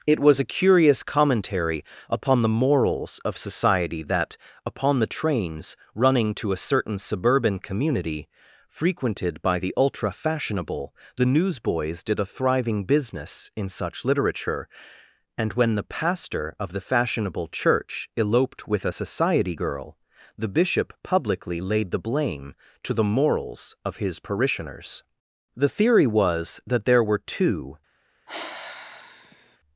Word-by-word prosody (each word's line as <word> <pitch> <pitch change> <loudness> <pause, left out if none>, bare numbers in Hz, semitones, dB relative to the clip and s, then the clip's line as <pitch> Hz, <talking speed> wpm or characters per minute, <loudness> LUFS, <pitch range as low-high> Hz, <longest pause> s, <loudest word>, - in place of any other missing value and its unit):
It 150 0 +5
was 145 -2 +7
a 135 - +1
curious 180 -7 +6
commentary 95 - +1 0.3
upon 130 -2 +2
the 110 -1 +2
morals 130 +4 +2
of - - -3
Society 85 -3 +2
that 75 - -1 0.3
upon 140 -1 0
the 110 - +2
trains 100 - -1 0.2
running 120 -2 +3
to 105 - -3
a 95 - 0
certain 130 -6 0
suburban 105 +1 +2
community 95 - -3 0.4
frequented 130 - -2
by 90 -1 +2
the 95 +1 -4
ultra 135 +1 +1
fashionable, 110 - -4 0.2
the 125 - +3
newsboys 125 - 0
did 105 -1 -1
a 100 - +1
thriving 120 -2 0
business 140 +4 -1
in 100 -3 -5
such 95 - -3
literature; - - 0 0.7
and 110 -2 -1
when 115 0 +2
the 105 - -2
pastor 165 - -3
of 100 -4 -6
the 100 - -4
fashionable 105 -8 -1
church - - 0
eloped 115 +2 0
with 105 -2 -1
a - - 0
Society 90 -1 +1
girl, 70 -3 -6 0.4
the 110 0 -4
bishop 175 - +1
publicly 105 - -1
laid 105 0 -1
the - - -2
blame 115 - -3 0.3
to - - -2
the 110 - +1
morals 130 +9 0
of - - -6
his - - -2
parishioners! - - -3 0.5
The 140 +3 +2
theory 220 - +5
was 90 -7 +1
that 120 -3 0
there 125 -1 +6
were 105 -2 +1
two - - -2
110 Hz, 135 wpm, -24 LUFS, 95-135 Hz, 0.7 s, was